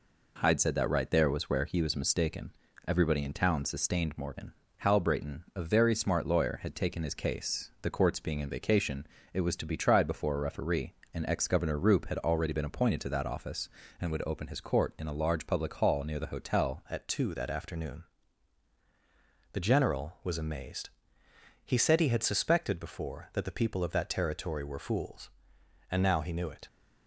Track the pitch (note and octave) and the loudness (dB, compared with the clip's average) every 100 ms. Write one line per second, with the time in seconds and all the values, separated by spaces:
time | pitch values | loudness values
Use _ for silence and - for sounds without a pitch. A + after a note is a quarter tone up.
0 | _ _ _ - E2 E2+ E2 C#2+ A#1+ C#2+ | _ _ _ 2 4 4 2 2 2 2
1 | C2+ D#2+ D2+ D2 - C2+ C#2+ F2 D#2 C#2 | 4 4 4 2 0 0 2 0 0 0
2 | - - D#2+ - - - _ - - F2 | 0 0 0 -2 -10 -14 _ -12 0 2
3 | D#2 D2 C#2+ - F#2 D2+ C#2+ D2 - F2+ | 4 2 0 0 2 2 -2 -4 -2 0
4 | E2 C#2+ C#2 - E2+ - _ _ G2+ G#2 | 0 -2 -8 -8 -14 -16 _ _ 4 4
5 | E2+ D2 D2 D2+ - F#2+ E2 G#2+ A#2 A2+ | 4 0 -2 -8 -8 -8 0 4 4 2
6 | - E2+ D2 E2+ C2 - D#2+ - F2+ E2+ | 2 0 4 2 2 -2 -6 -2 -2 -2
7 | D#2 - - B1 - - - _ F2 - | -6 -2 -2 -2 -6 -8 -10 _ -6 2
8 | F#2 - - D2 C#2+ - - G#2+ - C#2 | 2 2 -4 -4 -4 -4 2 2 2 -6
9 | D2 - - F#2+ F2 - D#2+ D#2+ - G#2+ | -8 -18 -6 0 0 -2 -4 0 4 6
10 | D#2 D#2 D2+ C#2+ C#2+ - D2 E2+ - _ | 4 0 -2 0 -2 -4 -2 -2 -2 _
11 | - E2+ - E2+ - F2+ D#2 D2+ E2+ F#2 | -10 -6 -2 -2 0 0 2 2 4 4
12 | - - E2 E2 D#2+ D2 D2 - B2 D2 | 2 -2 0 2 2 0 -4 0 0 0
13 | - C#2 C2+ A#1+ - - - - - - | -2 -2 -2 -6 -8 -8 -10 -14 -20 -6
14 | F2 D#2 - D#2 - - - A#2+ D#2+ - | -4 -2 -4 -4 -6 -10 0 0 0 -4
15 | D#2+ D2 D#2+ E2+ - E2+ D#2 - G#2 D2 | -6 -2 0 0 0 -2 -2 0 2 2
16 | D2 D2+ D2 C#2 - G#2 C#2 C#2 - D#2+ | -2 -4 -4 -6 -2 0 0 -2 -8 -8
17 | - - A#2+ D#2+ B1+ D2+ - E2 D#2 C#2 | -6 -4 -4 -4 -4 -6 -6 -6 -6 -8
18 | - _ _ _ _ _ _ _ _ _ | -16 _ _ _ _ _ _ _ _ _
19 | _ _ _ _ _ - F2+ C#3 A#2+ C#2 | _ _ _ _ _ -4 2 4 4 0
20 | D2+ - F#2 D#2+ D#2 D2 B1+ - - _ | -4 -8 -6 -4 -4 -4 -8 -12 -14 _
21 | _ _ _ - - _ - B2 - D#3 | _ _ _ -20 -20 _ -2 0 4 4
22 | C#3+ A#2 - G#2 - E3+ - E2 D2 - | 4 2 0 -2 2 2 2 -4 -4 -6
23 | D2 C#2+ - - - - A2+ F#2+ E2+ F2+ | -6 -6 -6 -4 -4 -2 0 0 0 0
24 | - - E2 D2+ F2 D2+ C#2+ C#2 - G#2 | -2 -2 -2 -2 -4 -4 -4 -8 -2 -2
25 | D#2+ - - _ _ - _ _ - F#2+ | -4 -10 -18 _ _ -20 _ _ -4 0
26 | F#2+ E2+ D2+ E2+ E2+ - - _ _ _ | 2 2 0 -4 -4 -8 -18 _ _ _